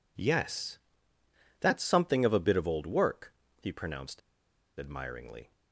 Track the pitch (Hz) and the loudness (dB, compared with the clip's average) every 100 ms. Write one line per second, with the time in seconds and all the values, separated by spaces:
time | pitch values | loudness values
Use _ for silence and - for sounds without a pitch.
0 | _ - 101 160 - - - - _ _ | _ -4 0 0 -2 -8 -12 -16 _ _
1 | _ _ _ _ _ _ - - - 180 | _ _ _ _ _ _ 0 0 4 2
2 | 170 131 120 104 87 92 85 78 - 139 | 4 4 4 4 4 2 2 -2 -2 0
3 | 170 - - _ _ _ 98 - 85 69 | 0 -2 -16 _ _ _ -10 -6 -8 -8
4 | 67 - _ _ _ _ _ - 71 69 | -10 -16 _ _ _ _ _ -12 -10 -8
5 | 65 62 60 58 62 _ _ | -8 -10 -12 -16 -18 _ _